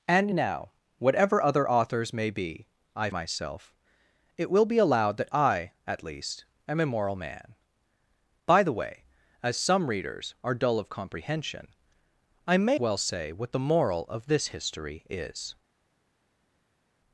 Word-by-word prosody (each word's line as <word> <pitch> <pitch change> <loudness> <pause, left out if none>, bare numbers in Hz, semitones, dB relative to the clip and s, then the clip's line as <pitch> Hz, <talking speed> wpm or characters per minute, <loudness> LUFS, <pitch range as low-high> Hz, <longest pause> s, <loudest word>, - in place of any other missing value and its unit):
And 190 +3 +5
now, 155 - -1 0.3
whatever 195 - +4
other 145 -1 +3
authors 115 -1 +2
may 110 -1 -1
be, 90 -6 -7 0.3
I - - -1
myself, - - -6 0.6
it 170 -1 -3
will 205 +4 +7
be 230 +1 +1
allowed 110 - +4
that - - -4
I, - - +2
at - - -5
least, 75 -3 -8 0.2
am 150 +2 0
a 160 - +3
moral 100 -6 -2
man. 90 - -11 0.9
By - - +8
the - - 0
way, - - -7 0.4
as 120 0 0
some 180 +3 +3
readers 100 -4 -5
are 125 +1 0
dull 120 -2 +1
of - - -6
comprehension, 145 +10 -6 0.8
I 180 +1 +5
may 255 +9 +3
well 100 - 0
say 90 - -2
what 120 +7 -8
the 130 - 0
moral 140 - +2
of 110 0 -8
this 150 -2 +2
history 75 0 -7
is. - - -8
125 Hz, 145 wpm, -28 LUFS, 105-170 Hz, 0.9 s, By